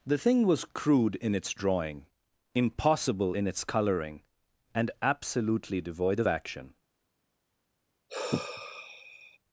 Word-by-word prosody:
The 145 +2 +1
thing 240 +6 +4
was 170 -5 +4
crude 120 -10 +2
in 110 -1 -1
its 95 - -2
drawing, 85 -7 -2 0.5
impossible 115 -6 +2
in 100 0 -1
its 95 -1 -1
coloring, 90 -9 -1 0.5
and 115 0 0
absolutely 110 -8 0
devoid 90 +4 -1
of 115 - +3
action. - - -3
105 Hz, 100 wpm, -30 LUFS, 95-125 Hz, 0.5 s, thing